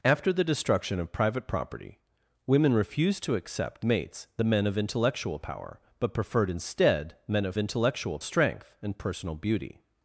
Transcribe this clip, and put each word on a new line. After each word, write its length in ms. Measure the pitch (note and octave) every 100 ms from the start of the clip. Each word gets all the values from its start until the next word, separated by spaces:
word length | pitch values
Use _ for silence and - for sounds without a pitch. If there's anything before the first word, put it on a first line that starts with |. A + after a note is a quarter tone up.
After 300 | - G3 G3
the 100 | F3+
destruction 560 | E3 D3 - G2 - F#2
of 120 | E2+
private 360 | - A2 B2 -
property 520 | E2+ - - - - _ _ _ _ -
women 260 | C#3 D3+
refused 480 | A2+ G2+ - F3 F#3+
to 120 | -
accept 500 | G#2+ - - F2 -
mates 420 | A2+ G#2+ C2+ - - -
the 60 |
men 240 | A2+ A2 G2+
of 100 | G2
intellectual 640 | G#2+ A#2+ A#2+ - G2+ D2+
power, 420 | - G#1+ G1+ - _ _
but 120 | A#2
preferred 380 | A#2 G2+ A#2+ G2
instead 640 | F2 - - E3+ D#2+ D#2 - -
men 160 | G#2
of 100 | G2 G2+
intellectual 640 | G#2 A#2+ A#2 C3 G#2+ D2
strength 560 | - F3 C3+ A#1 - _
and 140 | G#2+ -
personal 380 | G2+ F2 F2
beauty. 460 | D#2 G#2 G#2+ C2 - _ _